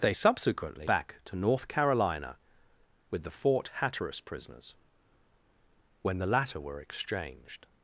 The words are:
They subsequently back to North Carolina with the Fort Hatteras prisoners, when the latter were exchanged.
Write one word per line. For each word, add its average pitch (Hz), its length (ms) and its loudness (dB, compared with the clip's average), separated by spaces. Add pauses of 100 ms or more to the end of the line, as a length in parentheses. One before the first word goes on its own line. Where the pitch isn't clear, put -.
They 104 140 4
subsequently 98 760 2
back - 400 0
to - 120 -8
North 110 320 2
Carolina 98 680 2 (720)
with 82 120 -4
the 87 80 -8
Fort - 400 2 (100)
Hatteras 90 400 -4
prisoners, - 540 -12 (1300)
when 95 160 0
the 92 80 0
latter 120 340 0
were 71 220 -8
exchanged. - 840 -8 (180)